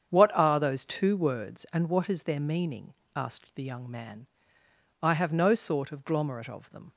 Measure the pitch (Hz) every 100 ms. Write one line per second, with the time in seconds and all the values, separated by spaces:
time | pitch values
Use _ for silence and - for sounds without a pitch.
0 | _ 175 208 - 156 151 143 135 - -
1 | 196 202 156 123 104 117 - 165 165 180
2 | 180 180 - 143 147 165 175 110 95 -
3 | _ - 120 - - - 131 123 123 120
4 | 113 107 123 _ _ _ _ _ _ _
5 | 160 160 170 160 185 226 - 151 135 143
6 | - 156 151 120 113 101 104 - 117